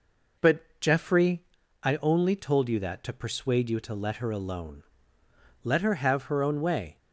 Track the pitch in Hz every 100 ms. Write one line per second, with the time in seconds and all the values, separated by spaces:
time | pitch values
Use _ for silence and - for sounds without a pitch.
0 | _ _ _ _ 165 156 _ _ - 160
1 | - 175 180 175 _ _ _ _ 135 151
2 | 156 170 180 196 - 139 123 110 92 95
3 | - - 113 - - 123 120 110 - 104
4 | 104 110 120 107 95 90 80 73 _ _
5 | _ _ _ _ - _ 117 151 214 170
6 | 135 135 - 143 143 147 165 151 78 -
7 | _